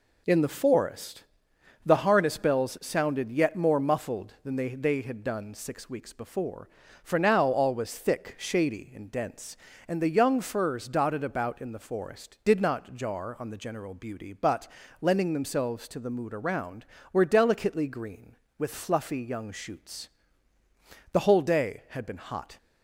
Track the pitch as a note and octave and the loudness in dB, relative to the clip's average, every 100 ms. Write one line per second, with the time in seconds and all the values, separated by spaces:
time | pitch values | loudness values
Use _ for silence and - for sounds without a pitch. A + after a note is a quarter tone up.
0 | _ _ - F3 D3 - C#4 F#3+ F#2+ - | _ _ 2 4 4 2 4 4 2 -6
1 | - - _ _ _ _ _ _ D#3+ D#3 | -16 -18 _ _ _ _ _ _ 4 4
2 | G3 G3+ D#3+ - D#3 C3+ C3 - - F3 | 6 4 4 0 2 2 0 -4 -4 0
3 | D3+ C3+ A#2 B2+ D#3 F3+ E3 D3 C#3 D3+ | 0 0 -2 2 2 4 2 2 2 0
4 | - A2 G2 _ C#3 C3 C3 C3 D3 C#3 | 0 -6 -8 _ -6 -4 -4 -2 0 0
5 | B2 A2+ A2+ A2 G#2 G#2+ - B2 - A#2+ | -4 -6 -6 -6 -8 -12 -12 -12 -12 -12
6 | - - A#2 - D#3+ - - _ - - | -12 -16 -8 -4 -4 -8 -18 _ -20 -20
7 | - E3+ F#3+ A3 C#3 B2 C3+ A#2 A2 - | -2 2 4 4 4 4 2 0 -6 -2
8 | - D3 - - - F#3 D3+ G#2 - A2 | 0 0 -4 -12 -2 0 0 -2 -12 -16
9 | G#2 B2+ A2 - - - - - - E3 | -8 -6 -6 -10 -18 -18 -20 -20 -8 -2
10 | D#3+ E3+ B3+ C4 - G#3 F3 B2 A#2+ D3+ | 2 4 4 4 -2 -2 -2 -2 -4 0
11 | D3 D3+ C#3 B2 A#2+ - B2+ A2 - A2+ | 0 0 -4 -2 -4 -4 -12 -12 -8 -8
12 | F#2 - - - - G3+ F#3 B2+ - B2+ | -8 -14 -20 -2 4 4 4 -2 -8 -8
13 | A#2+ F#2+ G2 A#2+ A#2 G#2+ A#2+ A2+ G2 F#2 | -6 -4 -8 -10 -12 -10 -10 -10 -12 -12
14 | A2+ G2 F#2+ G2+ E3 - - - - - | -12 -12 -14 0 0 0 -6 -20 -20 -2
15 | E3 F#3+ F3+ D3+ C3+ D3+ B2 A#2 - C#3+ | 0 2 0 -2 -2 -2 -2 -6 -12 -10
16 | A#2+ B2 A2+ G#2+ D3 F3+ F2+ G2+ - - | -8 -6 -8 -8 -4 -6 -6 -14 -20 -20
17 | - F#3 E3+ G#3+ A#3 G#3+ G3+ D#3+ C#3+ B2 | 0 2 6 6 6 4 0 -2 -4 -4
18 | A2+ F2+ - _ _ _ D3+ - - E3 | -10 -12 -20 _ _ _ -6 -6 0 0
19 | - C#3 A#2 A#2+ A2 F#2 - F#2+ - - | 0 -6 -4 -8 -8 -12 -12 -14 -14 -16
20 | - _ _ _ _ _ _ _ _ - | -16 _ _ _ _ _ _ _ _ -20
21 | _ F#3 G3 G3 C#3+ D#3+ A2+ - _ C3+ | _ 2 6 6 6 2 2 -4 _ -10
22 | A2+ F#2+ - F#2 - - _ _ | -10 -12 -8 -10 -10 -20 _ _